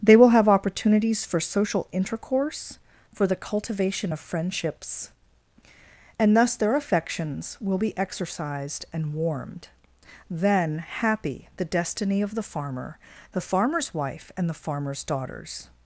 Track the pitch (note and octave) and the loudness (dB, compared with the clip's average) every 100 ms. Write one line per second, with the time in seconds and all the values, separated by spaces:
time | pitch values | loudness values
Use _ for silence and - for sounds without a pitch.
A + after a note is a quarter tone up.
0 | G#3+ A3 B3 A3+ G#3+ G3 G3 - A3 G#3+ | 10 10 10 8 6 4 2 0 4 4
1 | A3+ A3 - E3 - G3+ G#3 G3 - F#3 | 2 -4 -2 -4 0 -2 0 -2 -2 -4
2 | F#3+ A3+ - C4 C#4+ - - - _ _ | -4 -6 -2 -2 -2 -6 -16 -18 _ _
3 | _ - F#3+ F#3 - G#3 - G3+ F#3+ - | _ -2 0 0 -2 -4 -4 -2 -2 -2
4 | F3 D#3 - E3+ F3 - D#3+ - - - | -4 -6 -4 -4 -4 -2 -4 -6 -14 -14
5 | - _ _ _ _ _ _ - - - | -14 _ _ _ _ _ _ -20 -20 -20
6 | - - G#3+ G#3+ A#3+ - G#3+ C#4 - E3+ | -18 2 4 6 4 2 0 0 0 -2
7 | - - D#3 D#3+ E3 - G3 F#3 A3 - | -2 -6 -6 -6 -10 -8 -4 -2 -2 -2
8 | F#3+ - E3+ - D3 C#3+ C#3+ - - D#3+ | -6 -6 -8 -6 -6 -6 -8 -10 -8 -6
9 | D3+ D3+ E3 C#3 B2 - - _ _ _ | -4 -2 -2 -4 -8 -14 -18 _ _ _
10 | - - - E3 G3 G3 E3 D#3 E3 - | -20 -20 -12 -2 2 2 2 -4 -6 -2
11 | A3 G#3+ D3+ A#2 - - F3 F3 F3 - | -2 0 -4 -8 -14 -8 -2 -2 -2 -4
12 | G3 G3 G#3 G#3+ G3+ D#3 C#3+ B2+ C3 - | -2 0 -2 -4 -6 -8 -6 -8 -10 -14
13 | - - - F3+ - F#3 A#3+ E4 - E3 | -20 -20 -8 -8 0 2 2 0 -4 -4
14 | C#3 D#3+ - - E3+ D#3 - C#3+ C#3+ C#3 | -4 -6 -12 -4 -4 -2 -6 -4 -4 -6
15 | - C#3 B2+ - - - - _ | -4 -4 -4 -10 -14 -16 -16 _